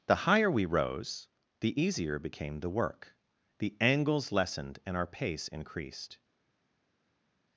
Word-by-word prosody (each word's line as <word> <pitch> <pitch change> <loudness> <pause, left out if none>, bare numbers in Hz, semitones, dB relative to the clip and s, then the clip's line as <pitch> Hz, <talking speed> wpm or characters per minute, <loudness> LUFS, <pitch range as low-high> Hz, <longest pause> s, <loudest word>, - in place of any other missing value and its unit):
The - - +7
higher 210 +1 +6
we 105 - +2
rose 85 -2 -1 0.3
the 110 +5 0
easier 120 - 0
became 75 +1 -8
the 90 - -3
work, 100 - -3 0.4
the 105 0 -3
angles 145 +2 +4
lessened 75 -8 -1
and 95 -2 -5
our 90 0 0
pace 85 - -5
increased. 75 -1 -10
95 Hz, 125 wpm, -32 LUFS, -, 0.4 s, The